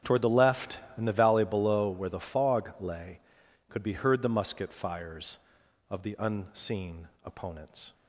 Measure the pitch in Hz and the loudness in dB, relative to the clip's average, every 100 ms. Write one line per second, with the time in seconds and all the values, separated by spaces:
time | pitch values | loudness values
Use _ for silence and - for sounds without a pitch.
0 | - 123 117 120 131 127 - - - - | 2 2 4 6 6 4 -8 -14 -14 -4
1 | 113 101 110 110 104 104 104 104 104 92 | -2 6 6 6 4 2 2 2 0 -2
2 | 95 95 - 131 139 120 95 - 92 85 | -4 -6 -4 0 2 0 -2 -10 -8 -8
3 | 87 87 _ _ _ _ _ 113 104 92 | -12 -16 _ _ _ _ _ -6 -6 0
4 | 131 131 120 110 98 - 95 - 92 85 | 2 2 2 0 -2 -6 -10 -6 -6 -6
5 | 85 80 - - _ _ _ _ _ 98 | -10 -12 -14 -14 _ _ _ _ _ -8
6 | 101 104 110 104 95 - - 107 90 85 | -6 -4 -2 -2 -6 -12 -6 -6 -6 -12
7 | 82 _ - - 95 80 78 - - _ | -16 _ -16 -10 -10 -10 -16 -18 -20 _